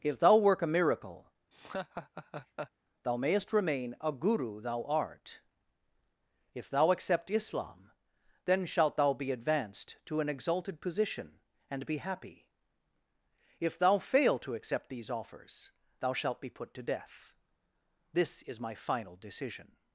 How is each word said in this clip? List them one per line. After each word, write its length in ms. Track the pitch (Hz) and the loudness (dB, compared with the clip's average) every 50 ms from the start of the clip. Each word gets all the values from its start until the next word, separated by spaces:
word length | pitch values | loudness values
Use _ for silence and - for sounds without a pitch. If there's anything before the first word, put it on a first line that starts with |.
| - | 0
If 140 | 147 135 | -2 0
thou 180 | - 170 175 214 | 6 8 8 8
work 280 | 220 208 202 190 - 175 | 10 8 6 4 4 2
a 40 | |
miracle, 640 | 156 156 175 175 151 120 - - 95 85 - - _ _ _ _ _ - - - - - 190 180 _ _ 175 143 _ _ - - _ - 143 - _ _ - 147 - _ _ _ _ _ _ _ | 0 2 2 4 2 2 0 -4 -14 -14 -14 -18 _ _ _ _ _ -20 -20 -16 -10 -10 -10 -10 _ _ -14 -14 _ _ -20 -18 _ -14 -14 -14 _ _ -10 -10 -10 _ _ _ _ _ _ _
thou 120 | 123 120 | -4 -2
mayest 380 | 123 127 147 185 202 190 - 220 | 0 0 0 2 0 0 2 0
remain 420 | 214 190 170 143 131 127 120 120 _ | 2 2 2 -2 -2 -4 -8 -8 _
a 100 | - 156 | -4 -4
Guru 480 | 143 123 139 208 233 190 131 113 104 107 | -4 0 0 2 2 2 0 -4 -6 -6
thou 240 | 107 120 120 123 117 | -6 -4 -4 -4 -2
art. 560 | 139 151 156 120 85 76 _ _ - - - _ _ _ _ _ _ _ _ _ _ _ _ _ _ _ _ _ _ _ _ _ _ _ | 0 0 0 0 -2 -6 _ _ -16 -16 -16 _ _ _ _ _ _ _ _ _ _ _ _ _ _ _ _ _ _ _ _ _ _ _
If 160 | 123 113 - | -12 -10 -2
thou 220 | - 135 156 175 | 2 4 4 4
accept 400 | 185 180 - - 180 - - - | 4 2 2 2 2 0 0 -2
Islam, 600 | 202 220 - - - 135 92 - - 87 95 - _ _ _ _ _ _ _ _ _ _ _ | -2 -2 -2 -2 -4 -4 -6 -6 -14 -20 -20 -20 _ _ _ _ _ _ _ _ _ _ _
then 220 | - 185 190 185 | 0 0 0 0
shalt 320 | - - 175 160 147 - | -2 2 4 2 4 4
thou 160 | - 143 143 139 | 4 2 2 2
be 180 | 131 139 131 | 0 -2 -4
advanced 680 | 131 120 117 147 156 147 117 101 98 - - - - _ _ | -4 -2 0 0 0 0 0 -4 -8 -10 -8 -10 -12 _ _
to 120 | - 156 156 | -4 -4 -2
an 100 | 151 147 | -2 -2
exalted 520 | 147 131 - 175 165 185 175 202 175 - | -4 -2 -2 0 0 -2 -2 -6 -10 -6
position, 580 | - 180 160 190 214 202 - - 92 76 - _ _ _ _ _ _ _ | -6 -4 0 0 -2 -2 -2 -8 -10 -12 -16 _ _ _ _ _ _ _
and 140 | 139 135 131 | -8 -6 -4
be 140 | - 156 | -4 -4
happy. 500 | 139 123 185 185 - - 98 92 - _ _ _ _ _ _ _ _ _ _ _ _ _ _ _ _ _ _ _ _ _ _ _ _ | -4 -4 -6 -8 -8 -10 -18 -18 -20 _ _ _ _ _ _ _ _ _ _ _ _ _ _ _ _ _ _ _ _ _ _ _ _
If 180 | 170 165 - | -4 -4 0
thou 220 | - 180 180 202 190 | 4 4 4 4 4
fail 400 | - - - 277 294 220 143 120 | 0 2 4 4 6 4 2 2
to 160 | - 135 120 | -2 -6 -6
accept 340 | 107 - - 147 123 - _ | -2 0 0 -2 -2 -2 _
these 220 | 135 120 110 - | -10 -10 -6 -6
offers, 600 | 127 117 107 - - - - - - - - - _ _ _ _ _ _ | -6 -6 -6 -10 -16 -18 -14 -12 -10 -10 -10 -12 _ _ _ _ _ _
thou 120 | - 127 | -2 -2
shalt 300 | 131 - - 139 120 _ | 0 0 0 -2 -2 _
be 80 | - 123 | -8 -12
put 240 | _ - 120 - _ | _ -10 -12 -10 _
to 80 | 127 | -8
death. 540 | 120 139 135 104 - - - - - - _ _ _ _ _ _ _ _ _ _ _ _ _ _ _ _ - | -4 -4 -4 -4 -6 -14 -20 -20 -20 -20 _ _ _ _ _ _ _ _ _ _ _ _ _ _ _ _ 2
This 280 | 170 170 - - - | 2 4 4 2 0
is 220 | - - 123 107 | -4 -8 -8 -8
my 120 | 120 113 113 | -8 -8 -8
final 440 | - - - 131 120 107 92 90 | -8 -4 -4 -2 -2 -4 -10 -14
decision.' 580 | 92 107 104 - - 139 120 - - 82 - _ _ _ _ | -14 -10 -8 -6 -6 -6 -6 -8 -10 -14 -18 _ _ _ _